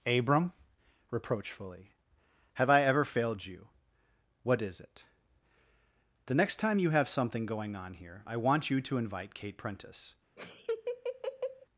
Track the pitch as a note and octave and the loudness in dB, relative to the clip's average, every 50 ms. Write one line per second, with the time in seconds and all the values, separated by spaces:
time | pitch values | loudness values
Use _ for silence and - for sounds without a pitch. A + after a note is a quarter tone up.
0 | _ A#2+ A#2+ B2 A#2+ A#2+ C#3+ D#3 F3 F3 - _ - _ _ _ _ _ _ _ | _ 2 2 2 4 4 4 4 2 0 -6 _ -20 _ _ _ _ _ _ _
1 | _ _ - A#2 - - B2 G#2 G2 - - - G2+ F#2+ F2+ F2+ F#2+ - _ _ | _ _ -6 -6 -2 -2 -2 -2 -2 -10 -14 -12 -14 -14 -14 -16 -20 -20 _ _
2 | _ _ _ _ _ _ _ _ _ _ _ - C3 B2+ C#3+ C#3+ C#3+ C3+ C3 D3 | _ _ _ _ _ _ _ _ _ _ _ 2 6 8 8 8 8 6 4 4
3 | C#3+ - - B2 A#2 A#2 A2 G2+ - G2 F2+ E2 - - _ _ _ _ _ _ | 2 2 0 0 0 0 -2 -6 -8 -12 -14 -16 -18 -20 _ _ _ _ _ _
4 | _ _ _ _ _ _ _ _ _ A#2 B2+ A2+ A2 F#2+ F2 - - _ _ - | _ _ _ _ _ _ _ _ _ 2 2 2 2 -6 -6 -10 -14 _ _ -20
5 | - _ _ _ _ _ _ _ _ _ _ _ _ _ _ _ _ _ _ _ | -20 _ _ _ _ _ _ _ _ _ _ _ _ _ _ _ _ _ _ _
6 | _ _ _ _ _ - B2+ D3+ F3 - - - G#3+ A3 G#3 G3+ F3+ E3 D#3 D#3 | _ _ _ _ _ 0 2 2 2 2 0 -2 0 0 2 2 2 4 4 4
7 | C3+ - - C#3+ B2 A2+ - A#2 A2+ G#2+ A2+ G#2+ G#2+ G#2 G2+ F#2+ F#2 F#2 F#2 E2+ | 2 2 0 0 0 0 -2 -4 -4 -4 -4 -4 -4 -6 -6 -8 -10 -10 -12 -14
8 | F2+ E2+ F2 G2+ G#2+ A2+ A#2 A#2 A2+ C3 C#3+ D#3 D3 - C3+ C3+ C3 - C#3 B2 | -16 -16 -16 -16 -10 -6 -6 0 4 4 4 4 2 0 0 0 0 0 -2 -2
9 | A#2 G#2+ G2+ F2+ F#2 G#2 - - - G#2 F#2+ - - A2+ G2 - - G#2 - - | -2 -2 -4 -8 -8 -10 -12 -12 -12 -12 -12 -8 -8 -8 -8 -8 -14 -16 -14 -14
10 | - - - _ _ _ _ - - - - - - - A4 A4+ - A#4+ B4 - | -14 -14 -16 _ _ _ _ -16 -16 -16 -16 -12 -6 -6 -6 -4 -4 -8 -8 -6
11 | _ A#4+ B4+ - - C5 - - B4+ C5+ - - - _ _ | _ -10 -8 -6 -8 -8 -6 -6 -8 -8 -8 -12 -20 _ _